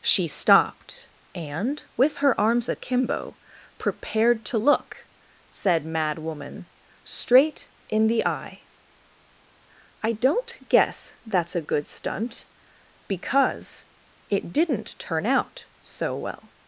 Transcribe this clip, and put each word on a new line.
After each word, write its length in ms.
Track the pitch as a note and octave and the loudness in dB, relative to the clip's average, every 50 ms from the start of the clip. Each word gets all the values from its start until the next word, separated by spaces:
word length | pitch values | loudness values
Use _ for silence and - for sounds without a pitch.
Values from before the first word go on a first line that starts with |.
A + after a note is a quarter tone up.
She 260 | - - - - F3 | 0 0 0 0 0
stopped 800 | D#3 - - - A3 G3+ F3+ B2+ - - _ - - - - - - _ _ _ _ _ | 0 0 0 6 6 6 6 6 0 -8 _ -18 -18 -18 -18 -20 -20 _ _ _ _ _
and 500 | F3+ D#3+ C#3+ C#3+ D#3+ G3+ B3+ D4 - - - _ | -10 -8 -6 -4 -2 -2 -2 -4 -6 -10 -12 _
with 220 | - C4 D4+ C#4+ | 2 2 2 2
her 220 | - D4 C#4 - - | 0 0 0 2 2
arms 280 | G#3 A3 A#3 A#3+ A3+ | 2 2 2 2 0
akimbo 720 | - D#3+ - - - B3+ B3 - - D#2 C#2+ B1 - - _ _ - - - - - _ | 0 -2 -4 -4 -2 0 0 0 0 -2 -4 -6 -10 -12 _ _ -20 -20 -20 -20 -20 _
prepared 680 | _ - G#3 - - - - - A3 A3 A#3+ A#3+ A3 A3 | _ -4 -4 -4 -4 -12 -4 0 2 4 4 2 2 0
to 120 | - - | -2 -2
look 520 | G#3+ G#3+ C#4+ C#4 - - _ - - - _ _ _ _ _ _ _ _ _ | 2 4 4 2 2 0 _ -18 -18 -18 _ _ _ _ _ _ _ _ _
said 340 | - - - G3+ F3 E3 D3 | -8 -2 0 2 2 2 0
mad 340 | D#3+ D#3+ D#3+ D#3 D3+ D3 D#3 | -2 -2 -2 -2 -2 -4 -4
woman 500 | D#3 D#3+ D#3 D3 C#3 C3 C#3 - F3 _ _ _ _ _ - _ | -6 -6 -6 -6 -10 -10 -10 -12 -12 _ _ _ _ _ -20 _
"straight 680 | _ - - - - - A#3+ C4 D4 D#4+ - - - - _ _ _ - | _ -10 -8 -8 0 6 6 6 6 6 -2 -10 -18 -18 _ _ _ -2
in 180 | G#3+ A3 A3 | 0 2 2
the 180 | A3 A#3 A#3 - | 2 2 2 0
eye." 420 | F3 D#3 C3+ C#3 - F#3+ - _ _ _ _ _ _ _ _ _ _ _ _ _ _ _ _ _ _ _ _ _ _ - - - _ _ _ | 0 -2 -2 -8 -12 -14 -18 _ _ _ _ _ _ _ _ _ _ _ _ _ _ _ _ _ _ _ _ _ _ -20 -20 -20 _ _ _
I 100 | - A3+ | -4 -4
don't 560 | A3+ A3 - C4 E4+ A#4 - - - - - _ | -2 2 2 2 2 0 -4 -6 -14 -14 -2 _
guess 460 | - G#3+ - - - - - - - _ _ | 4 4 4 4 -2 -8 -8 -8 -12 _ _
that's 280 | A3+ G#3 F#3 E3 - - | -2 -2 0 0 0 -4
a 60 | F3 | -4
good 240 | D3+ - D#3+ D3 D3 | -2 0 -2 -2 -2
stunt 640 | - - - - - - D3 A3 B3 - - - _ _ _ _ _ _ _ _ _ _ _ _ _ | -4 -8 -6 -6 -6 -4 -4 -4 -4 -6 -10 -12 _ _ _ _ _ _ _ _ _ _ _ _ _
because 800 | G3 F3+ - - - C#4 C4 E3+ G#2+ E2+ - - - - - _ _ _ _ _ _ _ _ _ | -6 -6 -4 0 2 2 2 2 0 -4 -8 -6 -8 -8 -10 _ _ _ _ _ _ _ _ _
it 240 | G3+ F#3+ - E3+ | -2 -2 -2 0
didn't 460 | F3+ C#4+ E4 E4 C4+ F3 - - - _ | 0 0 2 2 0 -2 -4 -10 -14 _
turn 280 | - - E3+ D#3 F3 | -6 -4 -4 -2 0
out 400 | A3 C#4 A#3+ - - _ - - _ _ _ | 2 0 0 0 -4 _ -20 -20 _ _ _
so 340 | _ - - - E3+ C#3 B2+ | _ -12 -6 -4 -2 -2 -2
well. 360 | C#3 - G2+ - - - - _ _ _ | -4 -4 -6 -8 -8 -14 -20 _ _ _